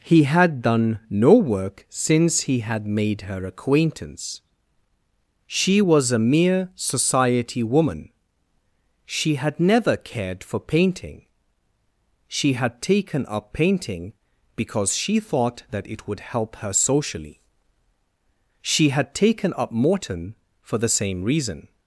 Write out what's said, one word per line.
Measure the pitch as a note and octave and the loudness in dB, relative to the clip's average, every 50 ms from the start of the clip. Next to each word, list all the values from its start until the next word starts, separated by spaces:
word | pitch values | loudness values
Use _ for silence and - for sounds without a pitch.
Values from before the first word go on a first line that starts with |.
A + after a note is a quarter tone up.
| _ | _
He | - E3+ D#3+ D3 | 6 6 6 6
had | C3+ D3+ F3 F3+ F3 D3+ B2 | 6 4 4 4 4 2 0
done | A#2 A#2+ A2+ A2+ A2+ A2+ A2 G#2 - _ | 0 2 2 4 2 0 -2 -4 -8 _
no | G2 G2+ A2+ C#3+ G#3 | 0 4 6 8 8
work | B3+ G3+ C3+ G#2 F#2+ F#2+ F#2+ _ - - | 8 6 2 -2 -2 -2 -6 _ -12 -20
since | _ - - - - D#3 D#3+ E3+ E3+ D#3+ - | _ -10 -8 0 2 4 4 4 2 2 -2
he | - - C3+ B2 | -2 -2 -2 -2
had | G#2+ A2 A2+ G#2+ G#2+ | -2 -4 -6 -6 -4
made | G#2 G#2 G#2+ G#2+ G#2+ G#2 G#2 | -2 -2 0 0 0 -2 -4
her | - F#2 G2 F#2+ F#2 | -6 -10 -8 -8 -8
acquaintance. | F#2 - - - C3 C#3 D3+ E3 D#3 - - - D2 C#2 - - - - - _ _ _ _ _ _ _ _ _ _ _ _ _ _ _ _ _ _ _ _ _ | -10 -10 -8 0 2 2 4 2 2 -2 -6 -14 -14 -14 -14 -14 -14 -14 -16 _ _ _ _ _ _ _ _ _ _ _ _ _ _ _ _ _ _ _ _ _
She | _ - - - F#3 F#3+ G#3 | _ -6 -4 0 2 2 4
was | G#3 F3 D#3 D3 C3+ A#2+ | 4 6 4 4 4 2
a | B2 | 0
mere | A2+ A2+ A#2 C#3+ D#3+ F3 F3+ F#3 F#3 F#3 F#3 _ | 2 2 4 4 4 4 4 2 0 -2 -6 _
society | - - - - B2 - - - C3 B2+ B2 B2 B2 A#2+ - - B2+ | -10 -8 -4 -4 -2 -2 0 2 2 2 2 2 0 -2 -4 -4 -4
woman. | A#2 A2 B2 D#3 E3 B2+ E2+ D2+ - - _ _ _ _ _ _ _ _ _ _ _ _ _ _ _ _ _ _ _ | -2 2 2 2 2 2 -2 -8 -14 -18 _ _ _ _ _ _ _ _ _ _ _ _ _ _ _ _ _ _ _
She | - - - - D#3+ D3+ | -10 -8 -4 -2 -2 -2
had | C3 C#3+ D3+ D3 - | -2 -2 -4 -2 0
never | E3+ F#3 A3 A#3+ G#3 - A#2 | 2 4 4 2 2 0 -2
cared | - _ - - A#2+ F#2+ F#2 F#2 F2+ | -2 _ -10 -8 -6 -6 -6 -8 -10
for | - - - | -10 -8 -8
painting; | G#2 - - D#3 D#3+ F3+ F#3+ F3 - - D2+ D2 E2 _ _ _ _ _ _ _ _ _ _ _ _ _ _ _ _ _ _ _ _ _ _ | -8 -4 -2 0 2 2 2 0 -4 -12 -16 -16 -18 _ _ _ _ _ _ _ _ _ _ _ _ _ _ _ _ _ _ _ _ _ _
she | - - - D3 C3 | -6 -2 0 0 0
had | A#2 C3 A#2+ - _ | 0 -2 -4 -4 _
taken | - - F#3+ G#3 G3 - - D3 A2 | -2 0 0 0 0 -2 -4 -4 -4
up | - G#2 G#2+ - _ | -4 -6 -8 -8 _
painting | - - D#3 F#3 G3+ F3+ - - F#2+ E2 E2+ G2+ - _ _ _ _ _ _ _ _ | -4 -2 0 0 0 -2 -4 -8 -10 -10 -10 -14 -16 _ _ _ _ _ _ _ _
because | - A2+ - - A2+ G2+ - - | -8 -8 -4 -2 -2 -2 -2 -2
she | - - - G#3+ A3 | -4 -2 -2 -2 -2
thought | G#3+ - - C3+ A#2+ A#2+ A#2+ - - _ | -2 -2 -2 -2 -2 -2 -4 -8 -14 _
that | - G2+ G2 | -10 -10 -8
it | - G#2+ - - | -10 -14 -12 -8
would | - G2+ - | -10 -10 -10
help | - - - B2 A2 G#2+ - - - | -10 -6 -4 -4 -4 -4 -8 -12 -10
her | G2+ | -4
socially. | F#2+ - - - C3+ D3 D3 - - F2 D2+ D2+ C#2+ _ _ _ _ _ _ _ _ _ _ _ _ _ _ _ _ _ _ _ _ _ _ _ _ _ | -2 -2 0 2 0 0 0 -2 -10 -10 -12 -14 -18 _ _ _ _ _ _ _ _ _ _ _ _ _ _ _ _ _ _ _ _ _ _ _ _ _
She | - - - - D#3+ C#3+ | -8 -4 0 2 2 2
had | B2+ D3 C3+ - _ | 2 0 -4 -4 _
taken | - G3 A3+ A3 - - F3+ - | 0 2 2 2 0 -2 -4 -2
up | - A#2+ - | -4 -6 -4
Morton | A#2 A2+ B2 D#3 G3+ F#3+ - - G2 E2+ E2+ F#2+ A2 _ _ _ _ _ | 0 0 2 2 2 0 -4 -8 -8 -8 -8 -12 -14 _ _ _ _ _
for | _ - - | _ -6 -4
the | A2+ A#2 A2 | -2 0 -2
same | - - G#2+ G2 F#2+ F2+ F#2 | 0 -2 -2 -2 -4 -2 -2
reason. | A2 C#3+ E3 C3+ A2+ E2 D2 - _ _ _ _ | 0 0 0 -2 -4 -8 -10 -14 _ _ _ _